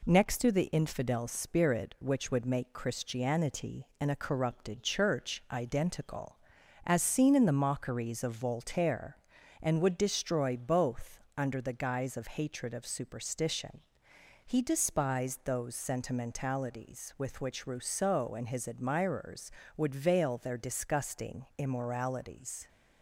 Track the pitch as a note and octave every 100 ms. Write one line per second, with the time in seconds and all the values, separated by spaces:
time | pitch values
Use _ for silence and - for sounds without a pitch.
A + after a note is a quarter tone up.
0 | - F3+ G#3+ - B3 F#3+ - D#3+ D#3 -
1 | B2 A#2+ A#2+ - - E3 E3 A2+ F#2 -
2 | C3 C3+ - B2+ B2 B2+ B2 - B2+ -
3 | - B2+ B2 D#3+ D3+ - A2+ B2+ - _
4 | C#3+ C#3+ - C3+ B2 - - A2+ - -
5 | G3+ C3 - - - B2 B2 C#3+ F3 -
6 | - - - _ - - - - - F3
7 | - - C4+ C#4+ G#3+ C#3 C#3 C#3+ - A#2+
8 | A#2 A2+ B2+ A2+ B2 A#2 - - E3+ B2
9 | D3 - _ - - - D#3+ D#3+ F#3 F3
10 | G3+ - - E3 C3+ B2+ B2 F3 D3 -
11 | - - _ - C#3 C3 B2+ B2 C3 B2+
12 | C3 B2 A2+ - D3+ - A#2+ B2 - -
13 | B2 A2+ - - D#3+ - - - _ _
14 | _ - - - - B3 B3 D#4+ - -
15 | C#3 C3 B2+ - - B2+ A#2+ - - B2+
16 | - B2 A#2+ - C3+ C3+ B2+ A2 - -
17 | - - C3 - C3 - - B2 - -
18 | G3 E3+ A#2 A2+ A#2 B2+ A#2+ A#2+ B2+ D3+
19 | F#3+ B2 - - - - - - D3+ C3+
20 | D#3 F3+ D3 A#2+ C3 A#2+ B2+ - - D3+
21 | - - A2+ B2 C3+ - C#3 B2+ A#2+ B2
22 | B2+ B2+ - - C3 - - _ _ _